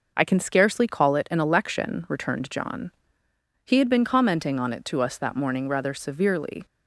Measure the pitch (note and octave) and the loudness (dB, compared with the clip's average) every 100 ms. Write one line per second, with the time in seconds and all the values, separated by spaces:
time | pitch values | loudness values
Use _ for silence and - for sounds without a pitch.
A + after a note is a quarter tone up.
0 | _ - E3+ F#3 - F#3 G#3 - A#3+ - | _ -2 2 2 4 4 4 4 -2 2
1 | C#3+ D3 - E3 D#3 E3 - - - - | 2 2 0 0 2 0 0 -6 -4 -6
2 | E3 C#3+ - B2 C3 - - - F3+ _ | -6 -6 -4 -4 -4 -6 -6 -8 -12 _
3 | _ _ _ _ _ _ - B3+ B3+ B3 | _ _ _ _ _ _ 2 4 4 2
4 | A#3 C4 A#3+ E3 D3+ C3+ B2 A2 - C#3+ | 4 4 4 2 0 -2 -2 -6 -4 -2
5 | B2 - C3 B2+ C#3 B2+ C3+ C#3 C3+ C3+ | -2 -2 -6 -2 -2 -2 -2 -2 -4 -6
6 | - C#3 G3+ F3 - - - _ | -10 -2 0 0 -6 -12 -16 _